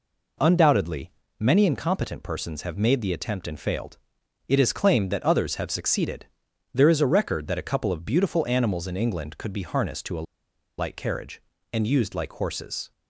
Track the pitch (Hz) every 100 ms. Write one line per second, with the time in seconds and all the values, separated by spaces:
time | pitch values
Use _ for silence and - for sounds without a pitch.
0 | _ _ _ _ 151 170 156 117 82 76
1 | 73 _ _ _ 110 180 208 131 160 190
2 | 139 76 - 80 85 78 90 87 110 131
3 | 104 85 - 98 80 78 - 78 - -
4 | _ _ _ _ - 135 123 - 202 131
5 | 95 98 151 156 87 - 90 - - -
6 | 135 65 - _ _ _ _ 120 147 151
7 | 135 175 - 82 76 87 - 139 107 82
8 | 85 143 190 170 120 127 117 90 87 90
9 | 117 87 78 - 113 98 90 139 92 -
10 | - 85 82 _ _ _ _ - 85 -
11 | 120 65 55 - _ _ _ 113 107 139
12 | 104 87 80 - 90 - 50 - - _